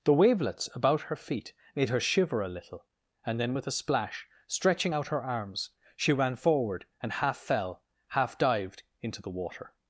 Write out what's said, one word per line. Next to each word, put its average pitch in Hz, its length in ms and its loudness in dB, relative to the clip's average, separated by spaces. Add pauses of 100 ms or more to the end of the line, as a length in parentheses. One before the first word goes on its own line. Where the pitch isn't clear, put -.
The 147 100 6
wavelets 170 600 4
about 135 360 0
her 156 60 -4
feet - 380 -8 (220)
made 135 140 0
her 123 100 0
shiver 156 420 2
a 95 60 -4
little, 87 380 -12 (400)
and 117 120 -2
then 120 160 0
with 131 140 -4
a 131 100 -4
splash, - 520 -2 (180)
stretching 175 480 0
out 143 160 -2
her 139 160 -2
arms, 110 460 -4 (260)
she - 180 2
ran 131 220 2
forward, 117 500 0 (160)
and 110 120 -4
half 135 240 0
fell, 95 460 -4 (260)
half - 280 -2
dived 110 460 0 (180)
into - 200 -6
the - 80 -8
water. 90 440 -8 (160)